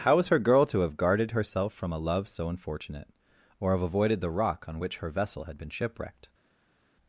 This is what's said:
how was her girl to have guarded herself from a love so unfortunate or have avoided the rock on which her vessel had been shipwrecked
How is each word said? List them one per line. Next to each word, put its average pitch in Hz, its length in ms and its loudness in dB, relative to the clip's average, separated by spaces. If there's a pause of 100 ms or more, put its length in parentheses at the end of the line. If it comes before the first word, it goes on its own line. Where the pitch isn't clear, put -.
how 135 140 4
was 175 140 2
her 160 100 4
girl 123 260 6
to 113 140 0
have 80 180 0
guarded 104 320 2
herself 104 440 -2
from 87 200 -6
a 80 60 -4
love 85 280 0
so 85 220 -2
unfortunate 78 580 -8 (520)
or 95 140 2
have 90 100 2
avoided 101 360 2
the 87 120 -2
rock 90 360 -2
on 80 120 -6
which 90 220 -6
her 82 100 -6
vessel 92 340 -4
had 80 160 -12
been 78 120 -10
shipwrecked - 580 -8 (800)